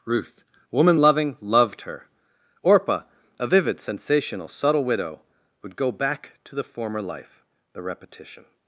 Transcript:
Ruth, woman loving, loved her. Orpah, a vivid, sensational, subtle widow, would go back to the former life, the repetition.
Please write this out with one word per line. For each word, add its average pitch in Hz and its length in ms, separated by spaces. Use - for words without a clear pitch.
Ruth, 113 400
woman 160 280
loving, 147 440
loved 110 400
her. 82 260
Orpah, 170 400
a 123 80
vivid, 131 360
sensational, 104 680
subtle 147 360
widow, 95 360
would 98 140
go 131 160
back 139 400
to - 120
the 139 80
former 107 380
life, 80 420
the 90 80
repetition. - 640